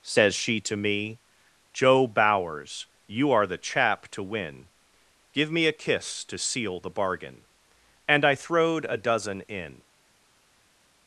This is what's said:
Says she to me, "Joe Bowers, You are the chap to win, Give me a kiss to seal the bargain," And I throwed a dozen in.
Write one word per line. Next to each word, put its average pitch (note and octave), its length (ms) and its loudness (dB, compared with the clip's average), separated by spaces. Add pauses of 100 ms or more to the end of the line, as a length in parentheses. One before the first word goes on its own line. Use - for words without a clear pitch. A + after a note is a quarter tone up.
Says G#2 340 4
she A2+ 260 -2
to - 140 -6
me, G#2 440 -4 (540)
"Joe C3 340 6
Bowers, G2+ 800 0 (200)
You C3 240 0
are G#2+ 140 6
the F2+ 120 -6
chap A2+ 520 0
to - 140 -10
win, F#2 460 -8 (640)
Give D3+ 180 0
me E3 160 2
a D3+ 60 2
kiss - 520 -4
to G2 120 -12
seal F#2+ 420 -4
the F2+ 100 -10
bargain," F2 560 -4 (640)
And D3 180 4
I C#3 100 4
throwed E3 540 0
a A#2+ 80 -4
dozen G#2 440 -2
in. E2 420 -12 (1200)